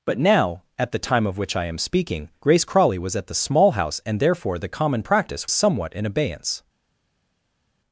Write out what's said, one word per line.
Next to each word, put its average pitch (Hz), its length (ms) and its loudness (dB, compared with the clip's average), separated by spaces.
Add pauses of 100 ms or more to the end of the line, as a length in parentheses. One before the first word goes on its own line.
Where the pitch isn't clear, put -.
But - 120 -2
now, 127 460 2 (160)
at 127 120 -2
the 113 80 -4
time 117 280 2
of 95 100 -4
which 98 180 -4
I 90 100 -2
am 82 120 -6
speaking, 87 520 -2 (100)
Grace 170 260 4
Crawley 147 320 4
was 92 180 -4
at 98 120 -4
the - 80 -8
Small 170 360 4
House, 85 340 -2
and 107 140 -2
therefore 135 380 0
the 82 100 -6
common 135 360 -2
practice - 480 -2
somewhat 117 420 0
in 104 120 -4
abeyance. 107 580 -4 (1300)